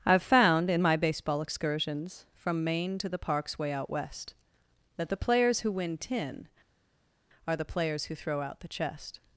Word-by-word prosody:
I've 185 0 +6
found, 185 -9 +7
in 175 -1 +3
my 165 -3 +6
baseball 155 -2 0
excursions, 155 +2 -3
From 170 -2 -2
Maine 170 +4 -1
to 195 0 -4
the 180 0 -5
parks 150 -3 -3
way 150 -2 -2
out 135 -1 -4
West, - - -6 0.6
That 165 -2 -5
the 195 - -1
players 240 0 +4
who 220 -1 -1
win 175 -4 -3
tin, 245 +8 -5 1.0
Are 165 0 0
the 155 -1 -5
players 155 -4 -2
who 160 - -8
throw 150 -1 -3
out 140 - -8
the - - -13
chest. - - -6
165 Hz, 180 wpm, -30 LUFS, 155-185 Hz, 1.0 s, found